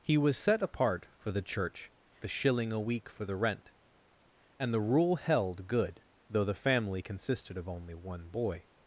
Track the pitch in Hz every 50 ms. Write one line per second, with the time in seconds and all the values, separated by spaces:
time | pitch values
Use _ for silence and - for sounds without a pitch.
0 | _ - 151 151 147 147 131 - - 202 214 226 208 - - - 135 113 92 85
1 | - - - _ - 110 95 101 95 - - 107 92 82 - - - - _ _
2 | _ _ _ - - 95 - - - 139 127 120 113 113 110 110 107 113 120 117
3 | - - - - 107 95 98 95 110 110 101 - - - _ _ _ _ _ _
4 | _ _ _ _ _ _ _ _ _ _ _ _ 135 120 113 110 104 107 123 151
5 | 170 175 180 151 - 160 156 127 98 92 90 90 92 92 123 120 101 - - -
6 | _ _ _ _ _ _ 104 107 101 98 95 - - 139 131 120 110 101 95 95
7 | - - 104 95 - - 127 - - - 95 92 85 92 90 87 85 85 85 82
8 | 87 95 90 85 82 82 92 113 120 104 85 90 - _ _ _ _